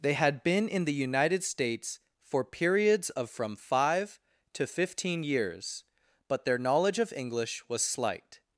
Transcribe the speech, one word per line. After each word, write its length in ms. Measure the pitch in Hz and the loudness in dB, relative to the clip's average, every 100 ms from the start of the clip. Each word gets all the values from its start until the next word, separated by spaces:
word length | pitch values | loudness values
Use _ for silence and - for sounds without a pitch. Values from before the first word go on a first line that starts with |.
They 120 | 143 | 0
had 300 | 143 151 139 | 2 2 2
been 240 | 170 185 220 | 0 2 2
in 180 | 190 | 0
the 80 | 156 | 0
United 500 | 143 131 135 156 185 | 0 0 2 2 2
States 560 | - - 123 113 - - _ _ | -2 -2 -2 -2 -6 -14 _ _
for 240 | _ 135 | _ -2
periods 680 | 127 - 170 196 208 214 - | -2 -2 2 4 4 2 0
of 200 | - 120 | -4 -6
from 280 | - 110 104 | -4 -6 -6
five 640 | - 131 143 175 208 - _ _ _ | 0 2 4 0 -2 -12 _ _ _
to 120 | - | -6
fifteen 600 | 135 - 180 - 185 170 | -4 0 -2 -2 -4 -4
years, 580 | 147 135 98 85 - - _ _ _ _ _ | 0 0 0 -4 -12 -14 _ _ _ _ _
but 160 | 131 | -2
their 120 | - 123 | 0 0
knowledge 420 | 127 147 190 196 | 4 4 2 0
of 120 | 226 | -4
English 560 | - 127 117 117 - _ | -4 -4 -4 -4 -6 _
was 140 | 117 | -4
slight. 580 | - - 117 87 _ - _ | -2 0 -2 -2 _ -20 _